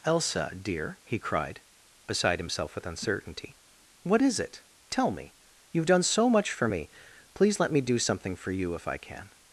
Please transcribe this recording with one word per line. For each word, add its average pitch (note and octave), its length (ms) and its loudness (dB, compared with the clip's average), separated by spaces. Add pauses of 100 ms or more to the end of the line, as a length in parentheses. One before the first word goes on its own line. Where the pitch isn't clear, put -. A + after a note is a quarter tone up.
"Elsa, D#3+ 560 0
dear," F#2+ 460 -6
he A2 140 -4
cried, D2+ 420 -4 (460)
beside F2+ 320 0
himself E2 360 -6
with - 120 -8
uncertainty, - 680 -6 (480)
"what G#3+ 180 2
is C4 180 4
it? - 240 -8 (260)
Tell B3 220 0
me. C#2+ 220 -10 (380)
You've E3 140 0
done F3+ 180 6
so A3+ 260 4
much G#3+ 220 4
for - 160 -2
me, F#2+ 240 -2 (440)
please G3+ 260 4
let E3+ 120 2
me C#3+ 100 4
do B2 180 2
something F#2+ 360 -2
for - 160 -6
you F#2 240 -2
if - 120 -8
I C#2 100 -4
can." - 340 -14 (220)